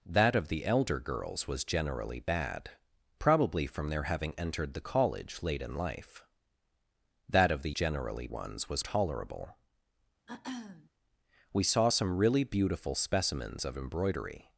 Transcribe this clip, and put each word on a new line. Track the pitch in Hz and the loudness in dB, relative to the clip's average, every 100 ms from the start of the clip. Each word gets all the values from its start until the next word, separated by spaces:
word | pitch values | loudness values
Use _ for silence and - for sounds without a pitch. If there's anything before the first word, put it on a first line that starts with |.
That | 95 90 113 | 2 4 6
of | 117 76 | 4 0
the | 80 | -2
elder | - 123 127 69 | 2 2 2 0
girls | - 60 85 95 - | -2 -4 -4 -6 -4
was | 65 | -4
generally | - 85 76 64 53 60 | 0 0 0 -2 -4 -6
bad, | - 85 65 50 - - _ _ _ _ | -2 -2 -2 -6 -12 -20 _ _ _ _
probably | 151 156 110 87 71 | 4 6 4 2 -2
from | - 76 | -2 -2
their | 76 | -2
having | 73 82 78 - | -2 -2 -2 -2
entered | 85 82 73 | -4 -2 -4
the | - | -6
college | - 131 120 - - - | -2 2 2 0 -8 -6
late | 85 71 | -2 -2
in | 60 | -4
life. | 69 87 - - - _ _ _ _ _ _ _ _ _ _ - | -2 -4 -4 -12 -20 _ _ _ _ _ _ _ _ _ _ 2
That | 95 87 | 6 6
of | 76 | 4
the | 76 | -2
generally | 71 82 73 60 53 60 | 0 0 0 -2 -6 -6
ones | 55 50 52 - | -8 -8 -8 -4
was | 76 | -4
tolerable. | - 104 92 60 50 50 - - _ _ _ _ _ _ - 240 262 247 214 170 151 _ _ _ _ _ _ | -2 0 0 -2 -6 -10 -12 -16 _ _ _ _ _ _ -16 -12 -10 -10 -12 -16 -20 _ _ _ _ _ _
We | 104 | 0
saw | 95 113 113 | 2 4 4
some | - 98 90 | 4 2 4
really | 107 139 | 4 4
beautiful | 135 101 95 85 69 | 2 2 2 2 -2
specimens | 67 - 95 - 69 55 53 | -4 0 0 0 -2 -6 -6
of | 69 65 | -6 -6
embroidery. | 67 78 98 76 50 - - | -6 0 0 0 -6 -12 -18